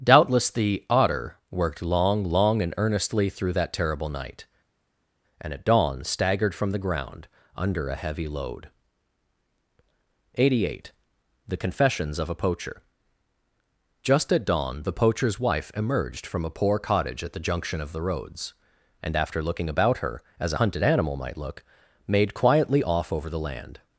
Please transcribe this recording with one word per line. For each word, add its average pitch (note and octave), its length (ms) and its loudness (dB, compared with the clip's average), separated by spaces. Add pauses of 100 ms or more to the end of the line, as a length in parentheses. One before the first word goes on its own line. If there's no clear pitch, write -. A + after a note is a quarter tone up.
Doubtless B2+ 460 6
the G#2 400 0
''Otter" D#2 480 2 (140)
worked E2+ 320 -2
long F2+ 400 2
long G2+ 400 4
and F2 120 -2
earnestly G#2 540 0
through F#2 240 -2
that E2+ 180 0
terrible D#2 380 -2
night, C#2 380 -8 (920)
and D2+ 120 -6
at D#2 120 -10
dawn D2+ 400 2
staggered G2 500 0
from G2+ 160 -2
the G2+ 80 -2
ground F2 480 -4 (300)
under E2 320 -2
a C#2+ 80 -4
heavy D#2 320 -6
load. C#2 400 -8 (1700)
Eighty B2 320 4
eight A1 260 -8 (560)
The F2+ 80 -2
Confessions F2+ 600 0
of D#2+ 120 -2
a E2+ 60 -4
Poacher, - 460 -4 (1200)
Just C#3 260 2
at A2+ 140 2
dawn D2 380 0
the F2+ 100 -4
poacher's A2+ 460 2
wife A#2+ 360 -2
emerged G#2+ 500 -2
from F2 200 -4
a D#2+ 120 -6
poor G2+ 220 2
cottage D2+ 460 -2
at - 80 -10
the F2+ 80 -8
junction F2 400 -4
of D2 100 -8
the D#2+ 120 -6
roads, E2 500 -6 (500)
and D#2+ 140 -2
after D#2 260 -2
looking D#2+ 260 -2
about F#2 280 2
her A#1+ 240 -6 (180)
as D#2+ 140 -2
a D2 60 -4
hunted G2 260 0
animal F#2+ 340 2
might C2 220 -8
look, C#2+ 260 -10 (420)
made G2+ 280 2
quietly C#3 500 4
off E2+ 300 0
over D#2 160 -4
the D#2+ 100 -4
land. C#2 400 -8 (180)